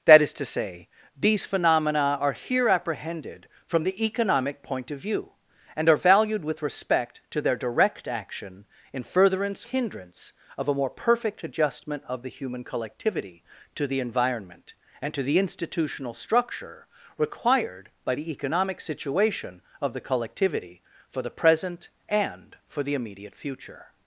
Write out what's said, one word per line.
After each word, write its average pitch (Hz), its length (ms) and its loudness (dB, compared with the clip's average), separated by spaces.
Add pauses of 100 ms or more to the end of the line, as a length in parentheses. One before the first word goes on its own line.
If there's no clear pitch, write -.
That 156 160 12
is 147 120 2
to 135 120 -4
say, 95 420 -4 (300)
these 202 280 2
phenomena 151 720 2
are 139 140 0
here 247 360 0
apprehended 156 800 -4 (180)
from 165 180 0
the 190 200 -2
economic 165 600 0
point 131 260 -6
of 143 100 -8
view 180 340 -6 (420)
and 160 120 2
are 156 100 8
valued 208 460 4
with 151 200 -4
respect - 680 -2
to 151 120 -4
their 135 140 2
direct 131 520 0
action 101 580 -8 (260)
in 131 120 -6
furtherance 190 640 2
hindrance 101 680 -6 (260)
of 135 100 -2
a 143 60 2
more 139 160 0
perfect - 540 0
adjustment 147 640 -2
of 123 140 -6
the 127 60 -10
human 123 360 -8
collectivity 113 800 -6 (300)
to 143 120 -2
the 135 140 -2
environment 120 760 -2 (260)
and 147 140 -4
to 143 80 -2
the 143 160 2
institutional 156 760 -4
structure 117 720 -2 (300)
required 151 720 -2 (140)
by 127 120 0
the 156 180 -4
economic 175 480 -2
situation 139 800 -2 (200)
of 131 120 -2
the 123 80 -6
collectivity 120 800 -2 (260)
for 131 140 -6
the 117 80 -6
present 165 600 2 (180)
and 95 480 -2 (120)
for 143 160 -4
the 143 100 -2
immediate 104 420 -6
future. 127 520 -10 (200)